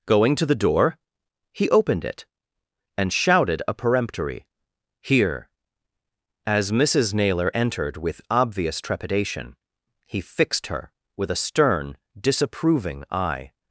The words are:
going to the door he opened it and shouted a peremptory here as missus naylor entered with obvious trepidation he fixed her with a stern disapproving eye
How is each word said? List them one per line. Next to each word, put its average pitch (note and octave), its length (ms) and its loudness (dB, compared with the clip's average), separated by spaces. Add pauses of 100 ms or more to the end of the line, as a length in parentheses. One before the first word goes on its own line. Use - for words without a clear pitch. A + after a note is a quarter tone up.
going A2+ 300 4
to D#3 100 0
the C#3+ 80 4
door G2+ 420 2 (560)
he - 160 -2
opened C#3+ 360 2
it - 200 -10 (720)
and F#2+ 160 0
shouted B2 540 2
a - 80 -4
peremptory A2+ 720 -2 (520)
here F#2+ 520 0 (920)
as G#2 280 0
missus A#2 420 2
naylor F#2+ 400 2
entered G2+ 440 -2
with D#2+ 240 -6 (100)
obvious G2+ 480 0
trepidation F2+ 760 -6 (500)
he G2+ 140 -6
fixed - 460 -2
her - 260 -8 (240)
with G2 120 -4
a F2+ 120 -2
stern E2 580 0 (240)
disapproving B2+ 920 -2
eye D2 420 -4 (180)